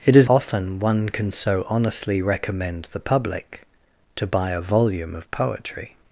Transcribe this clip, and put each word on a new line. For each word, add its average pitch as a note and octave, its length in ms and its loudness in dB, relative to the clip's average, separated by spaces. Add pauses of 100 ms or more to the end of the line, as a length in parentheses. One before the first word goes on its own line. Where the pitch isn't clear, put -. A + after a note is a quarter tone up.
It C3 120 4
is C3+ 140 10
often F#2+ 520 0
one G#2+ 280 0
can G#2 220 -4
so G2 380 -2
honestly G#2+ 520 -2
recommend F#2 720 -4
the - 80 -8
public A2+ 640 -4 (540)
to G#2+ 100 -4
buy F#2 240 0
a F2 100 -2
volume F#2 540 0
of E2 160 -14
poetry." - 680 -6 (160)